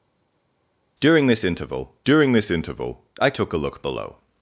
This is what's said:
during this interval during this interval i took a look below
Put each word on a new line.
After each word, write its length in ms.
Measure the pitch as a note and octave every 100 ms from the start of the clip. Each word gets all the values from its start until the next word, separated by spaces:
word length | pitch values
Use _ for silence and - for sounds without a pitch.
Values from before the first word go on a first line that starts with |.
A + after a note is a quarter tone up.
| _ _ _ _ _ _ _ _ _ _
during 280 | C#3+ E3 C3+
this 160 | A2+
interval 480 | F#2 E2 C#2+ C2 C2+ _
during 300 | - D3+ C#3
this 160 | A#2+ -
interval 500 | E2+ D2+ B1+ B1 B1+ _ -
i 100 | C3+
took 220 | B2+ F#2+
a 60 | E2
look 240 | C#2 -
below 340 | C#2+ A#1+ G1+ - _ _